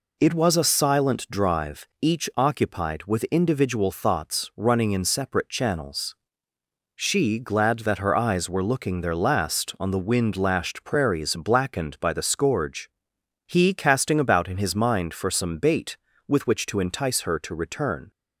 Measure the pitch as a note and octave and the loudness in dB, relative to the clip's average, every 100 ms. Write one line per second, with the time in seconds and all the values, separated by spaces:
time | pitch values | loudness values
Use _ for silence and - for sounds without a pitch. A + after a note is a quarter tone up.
0 | _ _ D#3 E3 E3+ E3 D3+ - C#3+ C#3+ | _ _ 2 4 4 4 2 2 4 4
1 | C#3 A#2+ - G2 F#2+ D#2+ D2+ D2 - _ | 2 0 -4 0 2 2 -2 -10 -18 _
2 | D3+ E3 - - C#3 - G#2+ - D#2+ D#2 | -2 0 -4 0 0 2 -2 0 -4 -4
3 | - A2 - D#3+ E3+ C#3+ C#3 A#2 F#2+ - | -2 -2 0 2 2 2 0 2 -2 0
4 | A2 E2 D#2 - - - G#2+ A#2+ A2 F#2+ | 0 0 -4 -8 -8 -2 2 2 2 0
5 | F2+ - C3+ - - - A#2+ E2+ C#2 - | 0 -2 -2 -2 -2 -2 -2 -2 -6 -8
6 | - - _ _ _ _ _ _ _ - | -10 -12 _ _ _ _ _ _ _ -6
7 | - B2+ A2+ A2+ C3 G#2 G#2+ A#2 A2 G2 | -2 2 0 -2 0 2 2 2 -2 0
8 | G2+ F#2+ A#2 F#2 E2+ F#2 F#2+ B2+ G2+ F2+ | 2 2 2 0 0 -2 0 -2 -2 -2
9 | E2+ E2 A2 C3+ D#2 - - - F#2+ F#2+ | -2 0 2 0 0 -4 -6 -6 -2 -2
10 | F2+ B2 A2+ F#2+ F#2+ F#2 - - - D3+ | 0 2 2 0 0 0 -2 -12 -4 0
11 | C3 E2+ D2+ E2+ D#2+ B2 C3+ G2 D#2 - | 2 0 -4 -6 0 0 2 -4 -6 -2
12 | F2 D#2+ - - C#3 A2 D2 - - _ | -2 -2 -4 0 2 2 -2 -6 -16 _
13 | _ _ _ _ _ F3 F3+ G3 D3 C3+ | _ _ _ _ _ 2 2 2 2 2
14 | - D3+ B2+ F#2 F2 F#2 G2 F#2+ A#2+ G#2+ | 2 2 4 2 2 -2 -2 0 0 0
15 | E2+ - F#2+ - F2 E2 D3 C#3+ - - | -2 -4 -4 -2 -4 0 0 0 -4 -14
16 | _ _ - C#3 - G#2+ - G2+ F2+ - | _ _ 0 0 2 -2 -2 -2 -2 -2
17 | C3+ - - D#2+ - D#2+ E2 - C#3+ D2 | -2 -2 -2 -4 -4 -8 -6 -4 -4 -4
18 | B1+ _ _ _ | -10 _ _ _